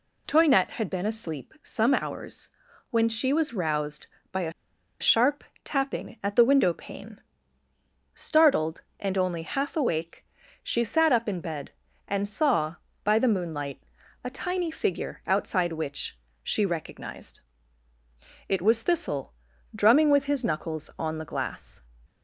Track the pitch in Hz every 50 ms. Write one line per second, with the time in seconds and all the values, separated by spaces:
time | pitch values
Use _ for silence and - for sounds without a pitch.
0 | _ _ _ _ _ - - 302 330 320 254 190 180 - - - 214 160 - 180
1 | 185 214 220 - - 165 160 139 - _ - - _ - - - 220 254 285 -
2 | 156 147 - - - - - - - - _ _ _ _ - - _ _ - 226
3 | 226 226 226 - - 254 285 320 311 - 240 208 165 160 151 151 151 151 - -
4 | - _ _ _ _ _ - 190 180 160 170 _ _ _ _ _ _ _ _ _
5 | - - - 226 240 285 285 _ - - _ _ _ - - 277 269 277 - 160
6 | - - - _ - 202 202 - 233 240 285 277 226 180 165 - - - - -
7 | - - - - _ _ _ _ _ _ _ _ _ _ _ _ _ _ _ _
8 | _ _ _ - - - - 302 320 302 - 156 156 160 165 - _ _ _ _
9 | - 196 185 196 185 185 175 165 165 - - 277 285 285 - 320 277 208 165 156
10 | 165 _ - - _ _ _ _ _ - - _ _ - - 240 240 214 - 320
11 | 320 320 269 226 220 214 190 175 151 170 156 147 143 - _ _ _ _ _ _
12 | _ - 208 196 202 202 - - 208 302 226 165 151 156 170 _ _ _ _ _
13 | _ 202 208 220 247 240 208 185 175 170 156 147 143 143 - _ _ _ _ _
14 | - - _ _ - 254 262 - - 359 370 370 349 330 302 - - 196 170 -
15 | 147 135 143 - _ - 185 208 - - - 190 175 170 160 156 156 139 - -
16 | - - - _ _ _ _ _ _ - - - 208 180 175 156 - - - -
17 | - - - - 208 - - - _ _ _ _ _ _ _ _ _ _ _ _
18 | _ _ _ _ - - - - - - 196 180 175 208 226 - - - 349 -
19 | - - 151 139 - - _ _ _ _ _ _ _ _ - 208 202 214 247 302
20 | 311 302 285 285 285 277 285 254 - 190 156 156 - 165 156 156 - - - -
21 | 143 156 160 156 156 151 139 139 127 98 87 - - - - - - - - -
22 | - _ _ _